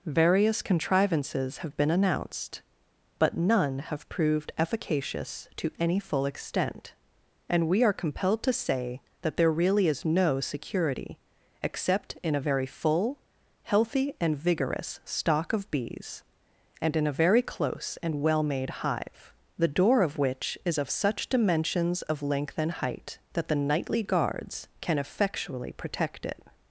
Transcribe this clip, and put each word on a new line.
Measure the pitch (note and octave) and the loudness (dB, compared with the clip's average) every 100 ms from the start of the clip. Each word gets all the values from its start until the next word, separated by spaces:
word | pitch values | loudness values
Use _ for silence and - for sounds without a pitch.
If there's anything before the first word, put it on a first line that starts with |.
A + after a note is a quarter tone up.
Various | - C#3+ E3 F#3+ G#3+ A3 | 0 4 4 6 4 0
contrivances | - F3 - F#3+ G3 D#3+ C#3 C#3 C3 - | 0 0 4 2 4 2 0 -4 -4 -4
have | D#3 - | -8 0
been | D3 | 2
announced, | F3 G3 D3 - - - - _ _ _ _ _ _ | 4 2 0 -4 -10 -10 -14 _ _ _ _ _ _
but | D#3+ - | 0 2
none | F3 A3 C#3+ C3+ | 2 2 2 -2
have | - D3 - | -6 -8 -6
proved | - D#3 D#3 - - | 0 2 0 -2 -2
efficacious | E3 - - C#3+ - - C#3+ - - - | -2 -2 -2 -2 -2 -6 -8 -10 -14 -6
to | E3 - | -6 0
any | E3+ F#3+ | 0 0
full | - C#3 | 0 -2
extent, | C#3 - - F#3+ C3+ - - _ _ _ _ _ _ | -2 -4 -6 -2 -2 -4 -16 _ _ _ _ _ _
and | F3 D#3+ | 0 2
we | G3 | 4
are | A#3+ | 2
compelled | G3 D#3 - F#3+ A3 | 2 -4 0 0 2
to | - | 0
say | - - C3 B2 B2 _ _ | -2 -2 -2 -2 -8 _ _
that | D#3+ - | -4 2
there | E3 | 2
really | D#3 F3+ G#3 F3+ | 4 2 4 2
is | C#3+ | 2
no | D#3 F3 F3+ C3+ | 0 2 2 0
security, | C#3+ D3 - F#3+ D#3+ C3 - - _ _ _ _ | -2 -8 -4 -2 0 -2 -8 -14 _ _ _ _
except | - - - - - - | -6 -2 0 -2 -2 -6
in | D#3+ | -2
a | D3 | 0
very | C#3+ C3+ | 2 0
full, | C3 - D#3 D#3+ A3 C#4+ _ _ _ _ | -2 -2 0 2 0 -4 _ _ _ _
healthy | - G#3 A3+ C4+ C#4 - | 0 2 2 0 -2 0
and | E3 | -2
vigorous | D3 E3 E3+ C#3 - - - | 0 0 0 0 -4 -6 -12
stock | - - - D3+ E3 | -8 -2 0 0 0
of | G#3 G3 | -4 -2
bees, | C#3+ A#2+ - - - _ _ _ _ _ _ | -4 -4 -8 -12 -16 _ _ _ _ _ _
and | D#3+ | 0
in | D#3 | 2
a | D3+ | 0
very | C#3+ E3 A3+ | 2 4 4
close | B3 - C#3+ - - - | 2 -2 -2 -2 -8 -6
and | E3 D3 | -4 0
well | D3+ D#3 | 2 2
made | D3+ C3+ C3 - | 2 0 -4 -4
hive, | D3 B2 - - - _ _ - | -4 -4 -6 -14 -20 _ _ 0
the | E3 | 2
door | C#3+ G3 B3+ | 4 4 6
of | E3 D3 | 4 2
which | C#3 C3 - - | 0 0 -8 -4
is | F3+ D3+ | -2 -2
of | C#3+ | -2
such | - G3+ A3 - | 0 0 0 -2
dimensions | B3 G#3 D#3+ D#3+ F3 E3+ F3 | 2 4 2 0 0 0 -2
of | - D3+ | -2 -2
length | C#3+ C#3+ D3 - | 0 -2 -2 -2
and | D#3 | -2
height, | E3 C3 - - - _ | -2 -4 -6 -12 -16 _
that | - - | -6 0
the | |
nightly | D3 C#3+ D3+ - A#3+ | 0 2 0 0 -2
guards | G3 F3+ B2+ - - - - _ | 0 2 2 -2 -8 -12 -14 _
can | - D3+ | -2 -2
effectually | C#3 - G3+ - - C3 C3 | -2 -2 -2 -2 -8 -6 -8
protect | - D#3 - D#3+ - | -8 -10 -4 -4 -4
it. | - - - _ _ | -8 -8 -14 _ _